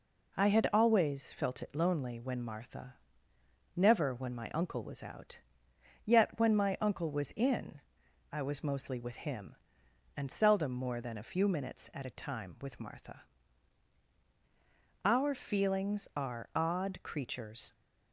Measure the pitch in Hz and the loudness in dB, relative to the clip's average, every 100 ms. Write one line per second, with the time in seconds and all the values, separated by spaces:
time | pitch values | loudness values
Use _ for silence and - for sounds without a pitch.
0 | _ _ _ - 202 214 214 214 226 220 | _ _ _ 0 4 4 4 4 6 6
1 | 151 139 - - 131 - - 147 180 170 | 4 0 -4 -2 -2 -2 -6 0 2 2
2 | 127 117 123 127 117 110 120 127 127 - | -2 -6 -4 -4 -4 -6 -10 -12 -12 -16
3 | _ _ _ _ _ _ _ - 196 202 | _ _ _ _ _ _ _ 4 6 6
4 | 143 120 127 123 117 - 180 127 107 - | 2 0 -6 -6 -4 -2 0 -2 -6 -8
5 | 104 - - - _ _ _ _ - - | -8 -10 -12 -12 _ _ _ _ -20 -12
6 | - 233 - - 226 214 202 - 214 - | 4 6 6 2 2 4 2 0 -2 0
7 | 165 143 143 - 254 147 - 143 _ _ | -2 -2 -2 0 0 0 -4 -14 _ _
8 | _ _ _ 151 139 143 147 139 - 127 | _ _ _ -4 -2 -2 -2 -2 -2 -4
9 | 120 - 151 117 95 - _ _ _ _ | -6 -6 -6 -6 -8 -16 _ _ _ _
10 | _ - 139 - 214 208 143 123 127 120 | _ -8 -2 4 6 4 2 -2 -2 -2
11 | 117 113 - 180 202 165 131 - - - | -4 -6 -4 0 2 0 -2 -6 -6 -6
12 | 127 - - 120 95 - 139 - 110 - | -6 -6 -6 -6 -8 -10 -10 -8 -12 -10
13 | - - - _ _ _ _ _ _ _ | -14 -16 -18 _ _ _ _ _ _ _
14 | _ _ _ _ _ _ _ _ _ _ | _ _ _ _ _ _ _ _ _ _
15 | 190 247 285 269 - 202 196 190 196 208 | 2 4 2 -2 0 2 2 2 0 -2
16 | - - 135 120 - 156 165 180 190 185 | -4 -4 -4 -4 -4 -2 0 0 -2 -6
17 | - 151 127 - 110 110 - _ _ _ | -6 -6 -4 -8 -6 -4 -4 _ _ _
18 | _ | _